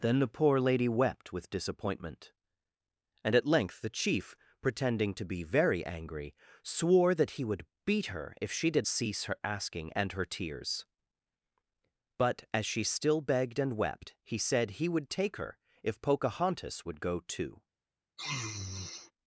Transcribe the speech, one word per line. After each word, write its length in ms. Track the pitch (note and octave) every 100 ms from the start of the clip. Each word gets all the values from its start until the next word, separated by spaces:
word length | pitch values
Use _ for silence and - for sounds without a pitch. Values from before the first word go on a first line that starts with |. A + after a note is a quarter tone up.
Then 180 | A2+ C3
the 80 | C#3
poor 320 | - D3+ C3+
lady 300 | B2+ B2+ B2
wept 420 | A2+ B2+ - -
with 180 | F2+ -
disappointment 840 | F#2+ - - G2+ F#2+ E2 C2 - _ _ _ _ _ _ _ _ _
and 120 | A2
at 100 | A#2
length 380 | C3+ D#3 F#2+ -
the 60 | A2
chief, 460 | - G#3 A#2+ - - _ _
pretending 520 | C3+ A2+ C3 A2+ G#2
to 100 | F#2+
be 200 | F2+ F2+
very 420 | D#2+ A#2+ F3 F#2
angry, 480 | - E2+ D#2+ D#2 D2 _ - -
swore 500 | - - E3+ F#3 F3+
that 180 | E3 C#3
he 140 | -
would 220 | A#2 G2 - _
beat 200 | - G#3+
her 280 | - F2 C#2 -
if 80 | A2
she 220 | - E3
did 160 | D3+ A2
cease 380 | - A2+ -
her 120 | - -
asking 480 | G2 G2+ - F2 D#2+
and 200 | G2+ G2
her 120 | F#2+
tears. 640 | F2+ - E2+ C2+ - - - _ _ _ _ _ _ _ _ _ _ _ _ -
But 280 | B2 - -
as 100 | A2
she 180 | G#2 A#2
still 380 | G#2 - D3 D#3
begged 380 | C#3+ C3 B2+ A#2
and 180 | C3+ G#2+
wept 380 | F2+ - - _
he 160 | - A2+
said 420 | - B2+ A2+ F#2+
he 80 | E3+
would 220 | E3 C#3
take 260 | - G3+ -
her 220 | - - _ _
if 180 | G#2+ G#2+
Pocahontas 840 | - C#3+ B2 - F3+ F3+ - - -
would 120 | D#2
go 220 | F2+ F2 -
too. 340 | - D2+ - _ _ _ _ _ - - C3+ A2+ G#2+ F#2+ F#2+ F2+ - - _